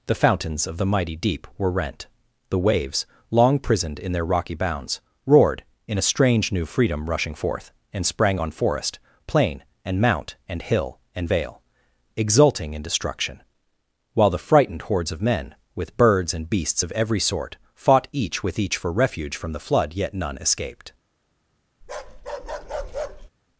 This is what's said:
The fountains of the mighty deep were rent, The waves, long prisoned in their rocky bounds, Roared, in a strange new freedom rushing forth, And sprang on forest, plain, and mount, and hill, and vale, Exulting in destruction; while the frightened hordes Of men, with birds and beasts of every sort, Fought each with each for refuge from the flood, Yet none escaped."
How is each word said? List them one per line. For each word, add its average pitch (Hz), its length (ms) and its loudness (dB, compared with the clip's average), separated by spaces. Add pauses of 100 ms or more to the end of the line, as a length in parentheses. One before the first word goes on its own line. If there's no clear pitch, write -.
The 113 80 2
fountains 90 500 0
of 85 120 -8
the 95 80 0
mighty 92 300 0
deep 80 320 -2 (120)
were 95 120 2
rent, 85 360 -4 (420)
The 95 80 0
waves, 87 480 0 (240)
long 123 300 6
prisoned 90 400 0
in 92 140 -4
their 85 120 0
rocky 87 300 0
bounds, 82 440 -4 (280)
Roared, 113 360 6 (240)
in 107 120 -2
a - 80 0
strange 120 440 2
new 90 140 0
freedom 78 420 0
rushing 82 280 -4
forth, - 360 -6 (220)
And 95 120 -4
sprang 98 340 2
on 80 100 -2
forest, 78 480 -2 (300)
plain, 95 360 0 (220)
and 95 160 0
mount, 104 360 0 (120)
and 85 140 -8
hill, 78 360 -2 (140)
and 87 160 -6
vale, 76 340 -2 (540)
Exulting 107 580 4
in 76 80 -6
destruction; - 640 -6 (680)
while 107 160 6
the 85 80 0
frightened 131 460 2
hordes 87 280 -2
Of 80 100 -6
men, 87 320 -2 (220)
with - 220 -6
birds 95 360 4
and 82 160 -6
beasts 87 320 -2
of 85 120 -4
every 107 280 0
sort, - 380 -4 (160)
Fought - 380 4
each 110 340 -4
with 92 140 -2
each 101 180 -2
for 87 160 -4
refuge 85 440 -2
from 82 180 -8
the - 60 -8
flood, 82 340 0
Yet 92 180 -4
none 80 240 -6
escaped." - 560 -6 (2750)